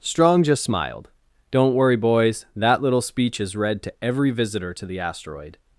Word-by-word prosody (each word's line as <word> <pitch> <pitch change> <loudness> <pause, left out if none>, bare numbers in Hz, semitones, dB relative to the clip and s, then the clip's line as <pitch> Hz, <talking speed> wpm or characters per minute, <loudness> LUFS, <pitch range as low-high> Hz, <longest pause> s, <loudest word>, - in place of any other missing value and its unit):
Strong 170 +1 +4
just 145 -3 +1
smiled. 110 -8 -4 0.4
"Don't 130 0 +3
worry, 130 -1 +4
boys. 115 -1 +1
That 115 +5 +3
little 125 -3 +1
speech 120 -3 -2
is 100 0 -5
read 105 -1 -2
to - - -11
every 135 +4 0
visitor 105 -7 -4
to 100 - -12
the 95 0 -9
asteroid." 85 -2 -10
115 Hz, 175 wpm, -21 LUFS, 105-130 Hz, 0.4 s, Strong